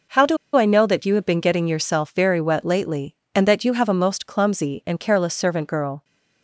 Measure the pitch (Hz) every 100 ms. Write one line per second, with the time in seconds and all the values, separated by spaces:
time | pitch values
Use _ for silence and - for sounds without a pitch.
0 | _ - 285 320 _ 269 214 208 214 175
1 | 196 208 190 170 175 175 170 156 - 160
2 | 151 - 185 175 156 156 170 185 - 147
3 | 139 _ _ 196 196 208 247 240 220 185
4 | 185 - - - 202 202 143 139 - 170
5 | - 202 175 - 185 165 151 156 143 147
6 | _ _ _ _